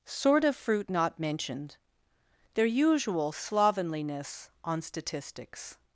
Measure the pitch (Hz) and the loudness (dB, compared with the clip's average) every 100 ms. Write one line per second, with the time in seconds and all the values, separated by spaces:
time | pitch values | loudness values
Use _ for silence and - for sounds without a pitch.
0 | - - 277 302 302 262 - 208 196 185 | -12 0 4 6 4 0 0 0 0 0
1 | 165 - 156 151 - 131 147 - _ _ | 0 0 -4 -4 -4 -8 -10 -16 _ _
2 | _ _ _ _ _ - 226 233 311 302 | _ _ _ _ _ 0 2 4 4 4
3 | 226 170 151 - - 214 208 196 175 156 | 2 0 -2 -4 -2 4 4 4 -2 -4
4 | 147 143 143 - - _ - 160 - - | -4 -6 -10 -14 -18 _ -6 -4 -6 -10
5 | - 147 - - - - - - _ | -8 -8 -10 -14 -14 -14 -16 -18 _